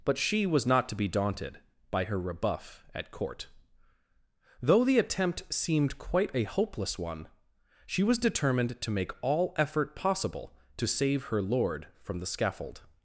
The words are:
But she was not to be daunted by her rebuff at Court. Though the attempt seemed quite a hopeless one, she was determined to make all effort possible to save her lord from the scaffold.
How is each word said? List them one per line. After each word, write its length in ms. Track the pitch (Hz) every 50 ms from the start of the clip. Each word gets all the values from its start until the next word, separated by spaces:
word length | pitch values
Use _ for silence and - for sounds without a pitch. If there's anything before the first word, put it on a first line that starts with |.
| -
But 140 | - 135
she 280 | - - - 208 214 202
was 220 | 185 160 143 113
not 220 | 127 127 127 123 -
to 60 | 113
be 140 | 101 104 92
daunted 520 | 87 101 101 101 95 - 78 65 67 - _ _ _ _ _ _
by 140 | - 92 92
her 140 | 98 104 95
rebuff 640 | 90 90 85 82 - 104 82 80 - - - - - - -
at 160 | - - -
Court. 380 | - - 101 67 - - - - - - - _ _ - - _ _ _ _ _ _ _ _ _ _ _ _ _ _ -
Though 220 | - 135 180 226 247
the 140 | 262 269 247
attempt 540 | - - - - 190 175 175 - - -
seemed 460 | - - - - 160 151 147 143 - -
quite 360 | - - - 180 202 - -
a 100 | 127 110
hopeless 540 | - - - 220 214 - - 98 - - -
one, 300 | 87 82 80 80 78 - - _ _ _ _ _ _ _ _ _ -
she 160 | - - -
was 160 | 196 214 247 -
determined 640 | 240 233 - - 156 139 127 123 120 120 123 -
to 100 | - 113
make 220 | 107 98 95 - - -
all 320 | - 127 147 165 180 - -
effort 400 | - 151 143 - 156 147 - -
possible 580 | - - 190 190 - - 92 - - - - - - _ _ -
to 100 | - 120
save 380 | 107 - - 139 139 139 135 -
her 180 | - 113 107
lord 460 | 101 95 120 131 110 90 80 73 80 - - _
from 200 | - - 92 87
the 80 | 87
scaffold. 560 | - - - 117 98 - - 80 67 - - - - - _